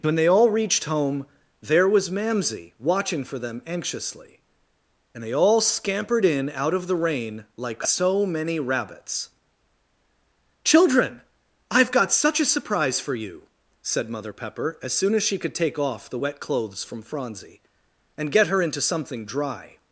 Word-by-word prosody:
When 155 +1 +1
they 160 0 +3
all 210 +7 +7
reached 215 -2 +2
home, 140 -3 -2 0.3
there 170 +5 +4
was 195 -2 +3
Mamsie 195 - -2
watching 170 - -1
for 135 - -9
them 120 -1 -8
anxiously. 170 -2 -6 0.7
And 115 - -12
they 110 - -7
all 220 +3 +5
scampered 220 0 +1
in 140 -5 +1
out 145 +3 -2
of 185 -1 -2
the 185 - +1
rain 120 -11 -3
like 120 -1 -7
so 190 +3 +2
many 165 -2 -3
rabbits. 150 - -4 1.3
"Children, 310 -6 +5 0.5
I've 255 0 +5
got 255 - +3
such 300 +1 +4
a 310 - +3
surprise 205 - +1
for 140 - -5
you," 110 -6 -9 0.3
said - - -2
Mother 110 -2 -8
Pepper, 115 +9 -7
as 130 -2 -4
soon 195 +9 +2
as 215 -2 +2
she 205 -2 +1
could - - -5
take 165 -2 -1
off 135 -7 -4
the 125 - -6
wet 145 +2 -4
clothes 105 -3 -4
from 115 - -11
Phronsie, 115 -4 -10 0.5
and 150 -1 -5
get 215 -1 +6
her 195 -1 +2
into 150 -4 -2
something 135 -10 -2
dry. 135 -1 -6
155 Hz, 165 wpm, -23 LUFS, 125-200 Hz, 1.3 s, all